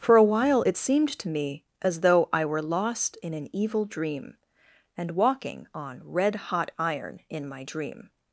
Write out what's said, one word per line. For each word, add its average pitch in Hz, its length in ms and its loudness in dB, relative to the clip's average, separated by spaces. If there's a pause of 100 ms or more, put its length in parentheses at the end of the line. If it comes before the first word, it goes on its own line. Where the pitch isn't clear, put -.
For 233 140 8
a 220 80 10
while 233 400 4
it 185 160 2
seemed 285 320 2 (100)
to 180 100 -6
me 143 360 -4 (180)
as 170 180 0
though 175 320 6
I 160 120 2
were 151 180 -2
lost 190 580 -4
in 165 140 -6
an 151 180 -8
evil 214 320 -2
dream 156 520 -6 (600)
and 170 140 -4
walking 196 640 0
on 139 300 -12
red 185 320 0
hot 175 420 -4
iron 147 400 -4 (100)
in 147 200 -8
my 135 160 -12
dream. - 460 -10 (220)